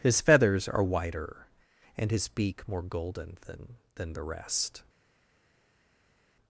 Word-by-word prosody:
'His 125 Hz, -4 st, +5 dB
feathers 115 Hz, -11 st, +7 dB
are 100 Hz, -, +1 dB
whiter 85 Hz, -4 st, -4 dB, 0.5 s
and 110 Hz, -, -2 dB
his 110 Hz, -4 st, 0 dB
beak 100 Hz, -4 st, -4 dB
more 90 Hz, -5 st, -5 dB
golden 90 Hz, -1 st, -8 dB
than 120 Hz, -, -16 dB, 0.2 s
than 80 Hz, -3 st, -8 dB
the -, -, -9 dB
rest. -, -, -3 dB
95 Hz, 120 wpm, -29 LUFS, 90-110 Hz, 0.5 s, feathers